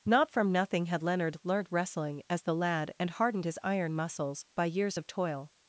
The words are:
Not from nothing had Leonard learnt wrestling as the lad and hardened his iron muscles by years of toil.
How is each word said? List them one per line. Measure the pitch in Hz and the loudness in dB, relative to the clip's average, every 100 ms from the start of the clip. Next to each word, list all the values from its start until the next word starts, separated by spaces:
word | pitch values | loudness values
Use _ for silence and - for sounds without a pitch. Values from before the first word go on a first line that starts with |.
Not | 208 240 311 | 6 4 6
from | 247 208 | 2 4
nothing | 180 190 180 170 | 2 2 0 0
had | 170 | 0
Leonard | 165 180 160 160 | 0 2 0 -2
learnt | 175 196 185 | -2 -2 0
wrestling | 175 180 - 151 147 - | -2 -2 -4 -4 -6 -4
as | 175 | -4
the | - | 0
lad | 165 175 165 151 - | 0 2 0 -2 -4
and | 180 | -6
hardened | - 233 208 | 0 0 0
his | 165 - | -4 -4
iron | 190 196 170 | -2 -2 0
muscles | 156 165 - 143 143 - | -2 -4 -4 -4 -6 -6
by | - | -2
years | 170 175 202 | 0 0 -2
of | 175 156 | -4 -6
toil. | - 180 143 139 _ | -4 -2 -4 -8 _